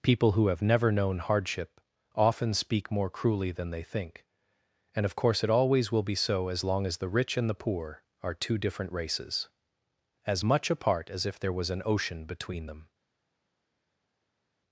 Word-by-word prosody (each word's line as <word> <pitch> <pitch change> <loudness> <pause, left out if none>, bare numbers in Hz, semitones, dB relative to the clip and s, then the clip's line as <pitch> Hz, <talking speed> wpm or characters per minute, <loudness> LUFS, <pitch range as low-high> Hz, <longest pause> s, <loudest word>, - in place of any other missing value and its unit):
People 120 -4 +5
who 110 0 +4
have 90 +1 0
never 115 +2 +5
known 100 -3 +1
hardship 95 +2 -1 0.4
often 110 0 +3
speak 105 +1 0
more 100 -3 -1
cruelly 100 -4 0
than 90 0 -6
they 85 -1 -7
think, 90 -3 -7 0.7
and 110 - +1
of 100 - -2
course 115 -5 +3
it 110 - +2
always 125 -1 +4
will 110 -1 +3
be 105 0 -3
so 95 -2 +1
as 90 -1 -2
long 95 0 0
as 85 -2 -2
the 95 - -5
rich 125 +6 +1
and 120 -2 +1
the 110 - -1
poor 85 -8 -5 0.2
are - - -3
two 115 - -1
different 100 -3 -4
races, 80 -4 -2 0.8
as 100 -3 0
much 140 +10 +3
apart 90 - 0
as 95 +1 -2
if 100 -1 -4
there 95 -2 -2
was 90 0 -2
an 95 0 -3
ocean 100 -6 -1
between 85 -1 -8
them. 75 +1 -15
100 Hz, 180 wpm, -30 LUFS, 90-110 Hz, 0.8 s, People